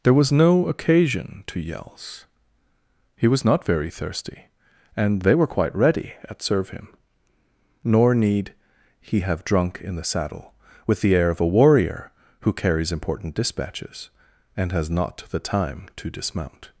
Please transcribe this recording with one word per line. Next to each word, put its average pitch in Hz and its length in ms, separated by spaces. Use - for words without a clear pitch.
There 127 100
was 139 180
no 170 360
occasion 156 800
to - 120
yells. - 640
He - 120
was 131 180
not 131 180
very 80 280
thirsty, - 540
and 104 260
they 95 140
were 165 120
quite 82 280
ready 135 380
at - 180
serve 95 280
him. 101 260
Nor 117 320
need 104 380
he - 220
have 92 220
drunk 90 380
in 90 140
the 82 80
saddle, - 500
with 107 140
the 98 140
air 87 140
of 85 120
a 85 60
warrior 107 640
who 107 120
carries 82 380
important 78 440
dispatches - 760
and 92 140
has 82 180
not 85 400
the 82 100
time 85 560
to - 140
dismount. - 600